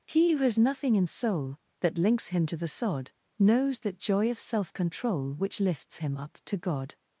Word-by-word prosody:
He 335 +2 +4
who 290 -4 +1
has 245 -4 +3
nothing 260 0 +3
in 185 -3 +3
soul 160 - -2 0.2
That 175 -1 0
links 220 +7 +3
him 175 -2 +1
to 165 - -3
the 170 +1 -3
sod, 155 - -2 0.3
Knows 245 +6 +4
that 210 -6 -4
joy 205 +3 +2
of 240 -1 -3
self 210 -6 -2
control 170 - -2
Which 195 +8 -2
lifts 185 -7 -2
him 145 -3 -3
up 140 +2 -11
to 200 - -2
God. 155 -8 -4
195 Hz, 200 wpm, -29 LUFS, 165-235 Hz, 0.3 s, He